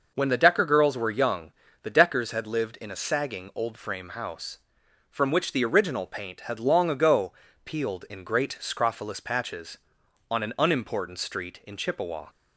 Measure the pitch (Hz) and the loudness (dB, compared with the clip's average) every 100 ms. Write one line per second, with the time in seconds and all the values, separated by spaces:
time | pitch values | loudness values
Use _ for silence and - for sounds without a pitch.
0 | _ - 139 123 165 - 160 147 147 123 | _ -2 0 6 6 6 4 6 6 4
1 | 113 107 131 92 82 _ _ _ 110 110 | -2 2 2 0 -6 _ _ _ 2 6
2 | 175 131 117 113 107 113 113 - 107 95 | 6 4 -2 -6 -2 -2 -2 -6 -10 -8
3 | - 147 143 98 92 - 113 110 - 92 | -2 -2 -2 -8 -10 -6 -6 -6 -8 -8
4 | 92 117 104 82 - - _ _ _ _ | -8 -10 -10 -10 -12 -14 _ _ _ _
5 | _ - 135 165 175 139 117 165 196 120 | _ -2 2 2 0 -2 4 4 2 -4
6 | 92 - 98 90 - 110 120 165 175 135 | -6 -10 -10 -12 -8 -4 2 2 2 2
7 | 160 127 92 _ - _ - 156 127 92 | 4 4 2 _ -20 _ -10 -4 -4 -4
8 | - 98 92 113 139 - - - 117 - | -10 -14 -2 0 0 -6 -10 0 0 0
9 | 107 98 - 123 120 87 82 - _ _ | -8 -8 -4 -4 -4 -10 -12 -18 _ _
10 | _ _ _ 113 107 - 160 143 107 113 | _ _ _ -2 -2 0 2 2 -2 -4
11 | 87 90 - 101 90 - - 101 - 175 | -4 -8 -6 -6 -8 -14 -14 -6 -6 -4
12 | 90 80 73 _ _ | -6 -6 -10 _ _